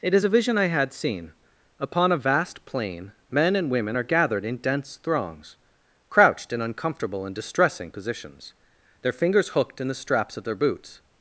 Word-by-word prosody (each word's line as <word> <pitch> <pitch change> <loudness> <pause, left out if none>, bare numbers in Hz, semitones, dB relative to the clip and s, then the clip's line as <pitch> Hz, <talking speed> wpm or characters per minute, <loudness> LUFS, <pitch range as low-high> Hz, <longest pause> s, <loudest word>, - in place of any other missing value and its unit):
It 185 +2 +2
is 200 +1 +5
a 205 - +3
vision 230 0 +3
I 195 -2 +4
had 135 -5 0
seen: 85 -10 -5 0.4
upon 180 +1 +2
a - - +2
vast 140 +5 0
plain, 100 -6 -7 0.2
men 155 +8 +3
and 180 -8 0
women 120 -1 -1
are 125 - 0
gathered 155 -8 +2
in 120 +3 -4
dense 140 +2 -3
throngs, 95 - -4 0.5
crouched - - +6
in 120 -1 -2
uncomfortable 115 -5 -5
and 95 - -8
distressing - - 0
positions, - - -10 0.5
their 125 - 0
fingers 185 +3 +2
hooked - - 0
in 130 - -3
the 135 - -3
straps 130 +1 -2
of - - -10
their - - -3
boots. - - -2
135 Hz, 180 wpm, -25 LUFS, 115-170 Hz, 0.5 s, crouched